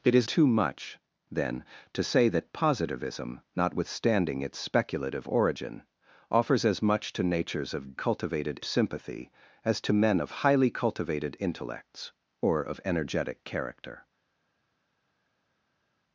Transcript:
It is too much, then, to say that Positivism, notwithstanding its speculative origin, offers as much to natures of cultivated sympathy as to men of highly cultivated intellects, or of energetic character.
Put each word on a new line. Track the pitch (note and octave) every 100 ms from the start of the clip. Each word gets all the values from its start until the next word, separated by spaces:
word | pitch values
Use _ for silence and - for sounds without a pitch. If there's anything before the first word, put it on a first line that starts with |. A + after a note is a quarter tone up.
It | B2+
is | B2 A#2
too | - D3
much, | A2+ D#2 - - - _ _ _
then, | D#2+ C2+ B1+ - - -
to | -
say | F#2 C3+ A#2+
that | E2+ -
Positivism, | - D#3 C3 D#2 C2 C2 - B1 B1 _
notwithstanding | - F2+ D#2+ E2+ - A#2 G#2 E2 C2+
its | C2+ -
speculative | - A#2+ - D2+ C2+ C2+ -
origin, | A#2+ G2 C#2+ A#1+ A1 _ _ _ - _
offers | A#2 A#2 B2+
as | A2+ F#2+
much | G#2+ G#2 -
to | -
natures | F2+ E2+ E2+ - C#2+
of | D2+ C#2
cultivated | C2 B2 A2 E2+ D#2 D2 C#2
sympathy | - - A2 - - A#1 B1 _ - _
as | A2+ A2
to | -
men | G#2 G#2+ F2+
of | C#2+ -
highly | C#3+ C#3 C3
cultivated | - A#2 - D#2+ D2+ D2 -
intellects, | F#2+ D#2+ B1 A1 - - - _ _ _
or | G#2+ D#2
of | C#2 D#2
energetic | F#2+ F2 C#2+ E2 C2 -
character. | - F2 B1+ - - - _ _ _ _ _ _ _ _ _ _ _ _ _ _ _ _ _ _ _ _ _